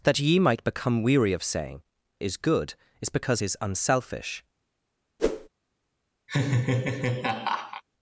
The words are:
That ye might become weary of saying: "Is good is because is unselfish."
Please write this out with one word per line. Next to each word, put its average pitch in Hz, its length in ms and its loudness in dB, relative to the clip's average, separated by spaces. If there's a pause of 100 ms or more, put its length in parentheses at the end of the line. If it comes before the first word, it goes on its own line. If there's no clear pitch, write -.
That 143 160 4
ye 156 200 4
might 139 240 4
become 117 400 0
weary 123 280 4
of 87 120 -2
saying: 69 400 -6 (360)
"Is 98 180 -4
good 117 380 0 (260)
is 107 80 -6
because - 320 -2
is 98 220 -4
unselfish." - 800 -4 (3500)